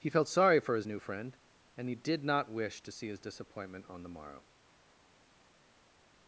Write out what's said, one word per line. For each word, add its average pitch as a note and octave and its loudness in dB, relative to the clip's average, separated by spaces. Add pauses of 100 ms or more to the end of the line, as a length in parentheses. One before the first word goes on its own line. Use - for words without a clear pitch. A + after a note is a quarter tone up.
He D#3 -2
felt D#3 4
sorry F3+ 8
for B2+ 2
his G#2 -2
new G#2 -4
friend, G#2 -8 (380)
and B2 -6
he B2 -2
did D3 -2
not C#3+ 0
wish A2 -4
to - -12
see A2 -8
his G2+ -8
disappointment F#2+ -12
on F2+ -12
the F2 -12
morrow. D2+ -14 (1800)